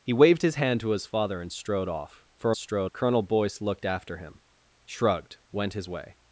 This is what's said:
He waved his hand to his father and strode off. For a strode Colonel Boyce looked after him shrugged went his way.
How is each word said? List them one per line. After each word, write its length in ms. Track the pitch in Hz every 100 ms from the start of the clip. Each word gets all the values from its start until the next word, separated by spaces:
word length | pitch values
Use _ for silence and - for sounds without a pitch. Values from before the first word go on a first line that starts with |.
He 100 | -
waved 280 | 117 156 170
his 140 | 170
hand 240 | 139 135 120
to 80 | 110
his 160 | 104
father 360 | - 110 104 92
and 100 | 87
strode 360 | - - 98 92
off. 380 | 80 73 - _ _
For 140 | 117
a 40 |
strode 360 | 113 - 101 95
Colonel 300 | - 123 123
Boyce 400 | 95 110 104 -
looked 240 | 104 95 95
after 320 | 92 - 87
him 240 | 78 73 _ _ _ _ -
shrugged 520 | - 113 85 - - _
went 220 | 101 101
his 160 | 104 90
way. 300 | 87 - - _